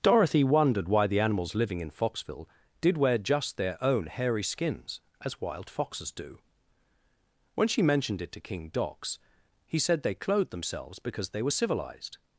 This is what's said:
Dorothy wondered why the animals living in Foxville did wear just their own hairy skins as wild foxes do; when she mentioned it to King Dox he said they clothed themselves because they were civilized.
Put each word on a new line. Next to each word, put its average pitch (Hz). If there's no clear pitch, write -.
Dorothy 208
wondered 135
why 104
the 101
animals 104
living 104
in 80
Foxville 78
did 170
wear 127
just 135
their 92
own 123
hairy 120
skins -
as -
wild 85
foxes -
do; 67
when -
she -
mentioned 139
it 85
to -
King 82
Dox -
he 170
said 156
they 104
clothed 196
themselves 82
because 92
they 107
were 135
civilized. 120